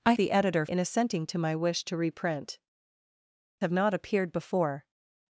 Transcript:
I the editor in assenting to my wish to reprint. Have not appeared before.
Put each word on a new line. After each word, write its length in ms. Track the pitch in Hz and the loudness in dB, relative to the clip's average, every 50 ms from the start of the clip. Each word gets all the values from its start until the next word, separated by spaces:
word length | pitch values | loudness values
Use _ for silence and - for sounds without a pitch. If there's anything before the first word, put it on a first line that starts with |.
| _ | _
I 100 | 226 240 | 2 4
the 160 | 233 196 - | 4 2 4
editor 340 | - 202 196 196 170 165 156 - | 4 4 2 4 2 0 0 0
in 120 | - 180 | 0 -2
assenting 480 | 180 - - 226 240 233 - 165 160 - | -2 0 0 0 0 0 -2 -4 -4 -2
to 100 | - 175 | -2 -2
my 160 | 165 160 160 | 0 0 0
wish 300 | 160 165 175 170 - - | 0 0 0 -2 -2 -6
to 120 | - 180 | -4 -4
reprint. 600 | 165 170 165 156 - - 175 156 143 - - - _ _ _ _ _ _ _ _ _ _ _ _ _ _ _ _ _ _ _ _ _ | -2 -2 -2 -2 -2 -4 -4 -4 -4 -8 -12 -16 _ _ _ _ _ _ _ _ _ _ _ _ _ _ _ _ _ _ _ _ _
Have 100 | 202 165 | -2 0
not 240 | 175 185 196 214 190 | 2 2 2 2 0
appeared 380 | 175 - - - 196 190 170 | -2 -2 0 0 0 0 0
before. 520 | - 170 - - - 185 170 147 139 143 _ _ _ _ _ _ _ _ _ _ | -4 -6 -4 -2 0 0 0 0 -2 -6 _ _ _ _ _ _ _ _ _ _